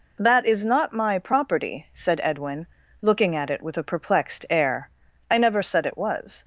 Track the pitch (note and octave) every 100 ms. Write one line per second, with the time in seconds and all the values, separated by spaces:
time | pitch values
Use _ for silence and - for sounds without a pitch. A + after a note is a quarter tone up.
0 | _ - A3 B3 A3+ G#3+ G#3+ C4 D#4+ A3+
1 | G#3+ F#3+ - C4+ C#4+ E3 G2+ C#3+ - -
2 | - E3+ D#3 C#3+ C#3+ C#3+ E3+ _ _ -
3 | G#3 G#3+ F#3+ D#3 C#3+ C#3+ D#3+ D#3+ D3+ E3
4 | - F#3 - - - E3 C#3 B2 - _
5 | _ _ _ A#3 A#3 G#3 F#3+ E3+ D#3 -
6 | G#3 D3+ G3 -